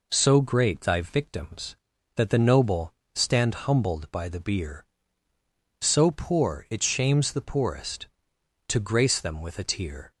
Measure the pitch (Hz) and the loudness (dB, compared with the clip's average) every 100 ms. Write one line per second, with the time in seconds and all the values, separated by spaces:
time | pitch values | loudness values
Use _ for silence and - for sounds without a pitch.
0 | _ - - 139 131 120 123 - - 87 | _ 0 4 4 4 2 2 0 0 0
1 | 85 143 147 - 78 - - - _ _ | 0 -4 -4 -10 -10 -12 -14 -14 _ _
2 | _ - 110 120 117 131 117 85 82 _ | _ -2 2 4 6 6 4 0 -4 _
3 | _ - - 127 120 104 - 139 101 80 | _ -6 0 2 0 -2 0 2 2 -4
4 | 78 87 87 87 92 101 76 69 _ _ | -6 -8 -6 -6 -2 -2 -2 -10 _ _
5 | _ _ _ _ _ _ _ _ - - | _ _ _ _ _ _ _ _ 0 4
6 | 165 - - 170 113 71 - 110 - - | 2 2 -2 0 0 -2 -8 -4 -2 0
7 | 131 143 139 143 - 139 113 71 - - | 2 2 0 -4 -4 -2 -2 -4 -12 -12
8 | - _ _ _ _ _ - 123 101 113 | -16 _ _ _ _ _ -4 -4 0 2
9 | 131 - 92 78 82 - 92 - 85 69 | 2 0 -4 -8 -8 -8 -6 -6 -6 -10
10 | - _ | -16 _